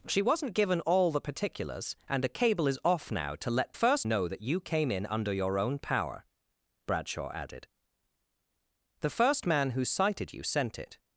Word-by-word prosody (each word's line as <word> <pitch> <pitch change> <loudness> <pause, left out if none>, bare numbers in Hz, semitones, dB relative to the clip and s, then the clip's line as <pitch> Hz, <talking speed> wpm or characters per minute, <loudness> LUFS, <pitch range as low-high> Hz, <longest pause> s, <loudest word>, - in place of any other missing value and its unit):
"She 200 - +3
wasn't 275 - +1
given 185 -5 +3
all 175 +1 +4
the 145 -1 0
particulars 145 - -5
and 135 -1 -1
a 130 - +2
cable 215 - +2
is 135 -1 0
off 175 -6 +2
now 75 -8 -2
to 120 - -4
let 125 +2 0
first 265 +5 +3
know 100 -5 +1
that 85 - -8
you 150 - -1
came 155 -6 0
in 95 -1 -2
under 105 -2 -1
your 95 0 0
own 120 +8 0
power," - - -2 0.6
Bradshaw - - -3
added. - - -9 1.3
"The 150 - 0
first 260 - +3
man 145 -6 +3
who 130 +1 -1
sighted 195 +9 0
you - - -11
sent - - 0
it." - - -12
145 Hz, 185 wpm, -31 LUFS, -, 1.3 s, all